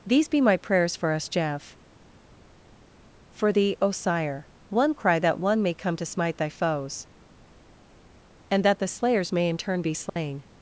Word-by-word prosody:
These 275 +9 +4
be 300 -2 +2
my 210 -7 +6
prayers 175 -3 +1
for 165 -2 -1
us; 155 0 -3
jeff 150 -5 -3 1.5
for 210 -1 +1
thee, 200 -1 +2
O 200 0 +3
sire, 160 -7 -3 0.2
one 255 +9 +3
cry 185 - +3
that 165 -1 +1
one 210 +4 +2
may 175 -3 +1
come 175 +1 -3
to 170 0 -6
smite 170 -1 -3
thy 155 -1 -2
foes. 150 -4 -3 1.4
And 195 0 +2
that 200 0 +5
the 195 - -1
slayers 220 -3 0
may 175 -1 +1
in 165 - -2
turn 185 +1 -3
be 160 -2 -2
slain. 150 -3 -6
175 Hz, 170 wpm, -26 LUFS, 165-200 Hz, 1.5 s, my